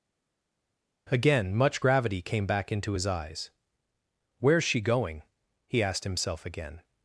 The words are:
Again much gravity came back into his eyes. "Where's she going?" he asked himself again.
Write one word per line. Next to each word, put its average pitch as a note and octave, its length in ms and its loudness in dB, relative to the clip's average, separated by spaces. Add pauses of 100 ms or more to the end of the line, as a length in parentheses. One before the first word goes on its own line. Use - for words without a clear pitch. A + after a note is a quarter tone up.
(1080)
Again A#2+ 440 2
much B2+ 260 2
gravity A#2 460 2
came G2+ 240 -2
back G2+ 240 0
into G#2 220 -2
his F#2+ 160 -2
eyes. E2+ 440 -6 (880)
"Where's D3+ 240 4
she - 180 0
going?" G2+ 420 -2 (440)
he A#2 160 2
asked F#2+ 220 -2
himself F2+ 420 -4
again. E2 380 -10 (220)